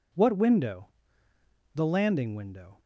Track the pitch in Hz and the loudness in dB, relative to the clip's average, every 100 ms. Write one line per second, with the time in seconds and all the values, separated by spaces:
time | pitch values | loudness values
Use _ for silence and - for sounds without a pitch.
0 | _ - 240 190 233 226 120 92 98 _ | _ 0 2 4 4 4 0 -8 -16 _
1 | _ _ _ _ _ _ _ 139 160 180 | _ _ _ _ _ _ _ -4 -2 0
2 | 208 170 117 104 101 95 87 - | 0 -2 -4 -8 -12 -14 -20 -20